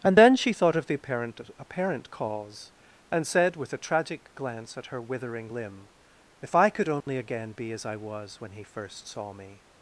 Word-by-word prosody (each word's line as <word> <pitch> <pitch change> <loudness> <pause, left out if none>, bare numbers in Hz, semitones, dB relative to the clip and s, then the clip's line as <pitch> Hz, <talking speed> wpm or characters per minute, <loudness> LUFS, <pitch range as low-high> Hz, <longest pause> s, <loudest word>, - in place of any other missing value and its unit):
And 195 0 +5
then 235 +4 +12
she 250 -3 +2
thought 170 -4 +4
of 165 - 0
the 150 - -1
apparent 120 -5 -5 0.2
apparent 185 -1 -4
cause, 105 -1 -8 0.4
and 165 -3 +1
said, 180 -1 +4
with 135 -5 -8
a - - -4
tragic 160 -1 -2
glance 120 -3 -9
at 130 - -10
her 125 -3 -8
withering 115 -2 -8
limb, 100 -4 -10 0.5
'If - - -14
I 180 +5 +8
could 205 -3 -2
only 140 -3 -2
again 115 -3 -6
be 115 +1 -8
as 110 -3 -8
I 110 -1 -6
was 105 -1 -11
when - - -13
he 105 0 -15
first - - -12
saw 105 -1 -9
me! 100 0 -19
120 Hz, 200 wpm, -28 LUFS, 110-165 Hz, 0.5 s, then